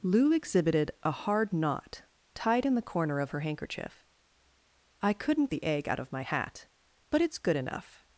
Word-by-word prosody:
Lou 225 +11 +6
exhibited 165 - +3
a 155 - +2
hard 205 +4 0
knot 155 -4 -2 0.3
tied 235 +3 +2
in 270 -2 +4
the 235 - +2
corner 160 -8 -1
of 140 -1 -2
her 145 - -4
handkerchief. 155 -1 -7 1.0
"I 205 +1 +4
couldn't 290 +7 +1
the - - -3
egg 150 -2 0
out - - -1
of 130 - -10
my 130 0 -4
hat, 130 - -4 0.4
but 300 +2 +4
it's 335 -2 +2
good 170 -3 +1
enough. 130 -2 -7
180 Hz, 175 wpm, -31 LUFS, 150-235 Hz, 1.0 s, Lou